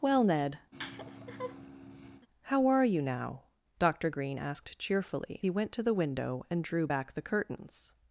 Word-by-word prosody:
"Well, 275 -3 +6
Ned, 150 -7 +3 1.8
how 270 0 +3
are 265 0 +7
you 180 - +3
now?" 130 0 -4 0.3
Doctor 165 -1 +4
Green 140 -3 -4
asked 145 +3 -7
cheerfully 195 -1 -2
he 190 - +2
went 210 +3 -1
to 235 - -1
the 230 -1 +4
window 135 -7 -1
and 170 -1 0
drew 165 -1 0
back 135 -3 -2
the 150 - -5
curtains. 210 +4 -4
165 Hz, 150 wpm, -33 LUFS, 140-210 Hz, 1.8 s, are